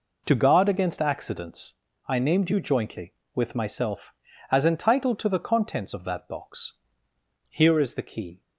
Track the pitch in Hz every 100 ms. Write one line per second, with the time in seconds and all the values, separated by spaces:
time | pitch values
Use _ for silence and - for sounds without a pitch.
0 | _ _ - 127 131 165 196 185 185 -
1 | 151 139 - 87 85 - - _ _ _
2 | - 127 135 185 185 208 - 131 110 -
3 | 90 _ _ - 120 120 107 - 117 101
4 | - _ _ - - 139 151 165 - 269
5 | 254 226 208 185 - 226 208 131 95 95
6 | 92 87 _ 85 - - - _ _ _
7 | _ _ _ _ _ - 160 160 135 -
8 | - - 90 90 _